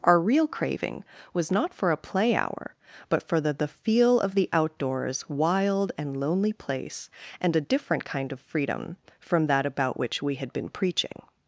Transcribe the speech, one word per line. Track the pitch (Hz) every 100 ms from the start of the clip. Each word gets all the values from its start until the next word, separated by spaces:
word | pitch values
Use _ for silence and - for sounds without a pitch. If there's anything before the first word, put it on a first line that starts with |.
Our | - 175
real | 175 285 311
craving | - 135 135 - - - - -
was | 180 160
not | 190 339
for | - 185
a | 156
play | - 190 233
hour, | 185 - 50 - _ - - -
but | 160
for | - 165
the | 151
The | 147 147
Feel | - - 226 240 247
of | 190
the | 196 185
Outdoors | 170 156 _ 135 131 127 135 -
wild | 139 160 190 196 196 196
and | - 147 135
lonely | 143 185 208
place | 208 - 135 - - - - - -
and | 180
a | 156
different | 147 285 - 147
kind | - 139 135
of | 131
freedom | _ 156 135 - - 180 - _
from | - 170 151
that | 139
about | 139 135 131 -
which | 131 -
we | 143
had | 135 127
been | - -
preaching. | - 185 - - - - _